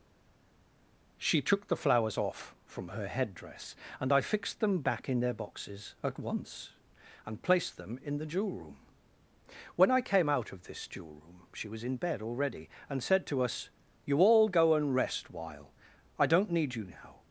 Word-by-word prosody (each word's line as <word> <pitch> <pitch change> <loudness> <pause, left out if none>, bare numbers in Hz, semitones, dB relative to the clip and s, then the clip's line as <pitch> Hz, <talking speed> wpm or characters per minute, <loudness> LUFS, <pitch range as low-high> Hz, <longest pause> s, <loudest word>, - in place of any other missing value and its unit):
She - - +3
took 200 0 +1
the - - 0
flowers 110 -3 +3
off - - -4
from 90 -2 -9
her 100 +2 -6
headdress 110 -4 -5 0.2
and 130 +2 +1
I 140 - +6
fixed 205 +6 -3
them 200 -5 +2
back 135 - -2
in 125 -2 +2
their 125 0 +1
boxes 100 -2 -9
at - - -3
once, - - -6 0.5
and 110 -1 -9
placed 180 -1 +2
them 120 - -8
in 145 -1 -3
the 155 +1 -5
jewel 190 +6 -1
room. 75 - -12 0.9
When 185 +2 +7
I 255 0 +5
came 195 -10 +3
out 125 -8 0
of 90 -2 -13
this - - -9
jewel 80 -2 -11
room 85 +3 -22
she - - -6
was 110 +2 -8
in 130 +1 -2
bed 165 -6 -2
already, 120 - -3 0.2
and 135 -3 -4
said 190 +4 +3
to 135 -3 -1
us: 125 -2 -2 0.3
"You 140 +1 +1
all 220 +3 +8
go 165 -5 +5
and 150 -3 +1
rest 130 - -1
while. 75 -4 -11 0.5
I - - +6
don't 180 +3 +4
need 155 -7 0
you 110 - -4
now." 90 -3 -17
130 Hz, 185 wpm, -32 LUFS, 105-170 Hz, 0.9 s, all